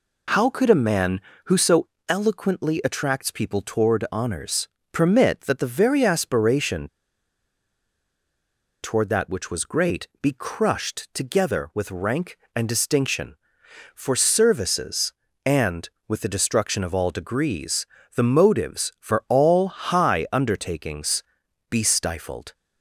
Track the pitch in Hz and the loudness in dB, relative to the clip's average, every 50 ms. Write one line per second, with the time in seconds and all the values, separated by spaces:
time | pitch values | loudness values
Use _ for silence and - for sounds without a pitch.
0 | _ _ _ _ _ - - 190 226 262 - - 262 240 214 151 117 107 107 98 | _ _ _ _ _ -2 0 2 2 0 0 2 4 6 6 6 6 2 2 2
1 | 92 90 92 98 _ - - - _ - 185 185 - - 175 160 - _ _ _ | 2 0 0 -4 _ -14 -20 -20 _ 0 2 2 4 4 4 4 4 _ _ _
2 | _ - 170 190 208 220 208 - - 202 185 - - 156 160 160 - - - - | _ -4 -2 0 0 0 0 0 -2 -2 -2 0 -2 -2 -2 0 -2 -4 -4 -2
3 | - 139 131 131 - - _ - 110 - - 101 - - - 117 110 113 117 104 | -2 -2 -2 -2 -4 -8 _ -4 -4 -2 -2 -4 -4 -2 0 2 4 4 4 2
4 | 107 - - 107 120 123 95 73 65 - - - - _ _ _ _ _ - - | 0 -4 -4 -2 -2 -2 -4 -6 -6 -6 -6 -6 -6 _ _ _ _ _ 0 2
5 | 165 170 202 262 220 104 - _ - - 131 - 143 127 123 143 202 247 285 285 | 2 4 6 6 6 4 2 _ -2 -4 -2 -2 -2 -4 2 2 2 4 4 2
6 | 262 202 170 156 - _ 135 117 107 113 131 143 - - 98 80 71 71 _ _ | 2 2 2 0 -2 _ 0 2 4 4 2 2 0 -2 -4 -6 -6 -10 _ _
7 | _ _ _ _ _ _ _ _ _ _ _ _ _ _ _ _ _ _ _ _ | _ _ _ _ _ _ _ _ _ _ _ _ _ _ _ _ _ _ _ _
8 | _ _ _ _ _ _ _ _ _ _ _ _ _ _ _ _ - - - 110 | _ _ _ _ _ _ _ _ _ _ _ _ _ _ _ _ -10 -2 -2 -2
9 | 110 98 110 98 - - 90 92 - - 90 82 - _ - 147 180 - 95 80 | 0 0 -2 -2 -2 -2 -6 -6 -6 -8 -6 -8 -6 _ -2 -2 0 0 -2 -4
10 | - _ _ _ - 143 139 _ - - - - 220 196 120 95 - - - - | -8 _ _ _ -2 -2 -2 _ -12 -12 -4 -2 0 0 0 -2 -6 -8 -10 -10
11 | - _ _ - 135 127 - 196 190 156 107 80 71 73 _ 107 101 - 95 87 | -14 _ _ -10 -8 0 0 0 0 2 -2 -4 -4 -4 _ -6 -4 -4 -6 -4
12 | 92 104 123 160 180 - - _ _ _ _ 117 117 110 120 113 - - 151 139 | -2 -2 -2 -2 -4 -8 -12 _ _ _ _ -4 -2 -2 -2 -2 0 0 0 0
13 | 135 127 - - - - - _ _ _ _ _ _ - - - - - _ - | 0 0 -4 -6 -6 -10 -14 _ _ _ _ _ _ -20 -20 -20 -20 -20 _ -10
14 | - - 127 - - - - - 220 233 208 120 92 - - - 64 - - - | -4 -2 0 0 2 2 4 4 4 4 4 2 0 -2 -2 -4 -6 -6 -4 -4
15 | - - _ _ _ _ _ _ _ 135 143 139 120 95 87 85 - - _ _ | -4 -6 _ _ _ _ _ _ _ 2 2 2 2 0 -2 -6 -10 -14 _ _
16 | _ - 107 - - 104 95 98 - - - 113 104 - - 104 92 87 87 92 | _ -6 -6 -4 -4 -4 -2 -2 -2 0 0 0 0 0 -4 -4 -2 -2 0 0
17 | 90 90 82 98 80 - 113 131 156 151 101 76 69 - - - - _ _ - | 0 0 -2 -4 -8 -6 -4 -2 -2 -2 -4 -6 -6 -6 -6 -6 -6 _ _ -20
18 | _ _ _ - 120 120 127 156 185 220 196 120 80 65 - - - - _ _ | _ _ _ 0 2 4 6 6 6 6 4 2 -2 -6 -6 -8 -8 -8 _ _
19 | - - 110 - _ _ 120 131 147 160 175 180 190 190 - - - - 175 180 | -4 -2 -2 -2 _ _ 2 4 4 4 4 2 2 -2 -6 -8 -6 -2 0 2
20 | 175 135 98 82 78 - - 127 139 117 101 - - - 85 78 - 80 76 76 | 2 2 0 0 -2 -2 -2 -2 0 0 -2 -4 -4 -8 -8 -8 -8 -10 -10 -8
21 | 73 - - - _ _ _ _ _ _ _ _ _ _ - 117 107 - - - | -4 -4 -4 -4 _ _ _ _ _ _ _ _ _ _ -4 -2 0 0 0 0
22 | - 85 85 78 - - 67 60 60 - _ _ _ _ _ _ | -2 -4 -6 -8 -10 -12 -12 -12 -12 -16 _ _ _ _ _ _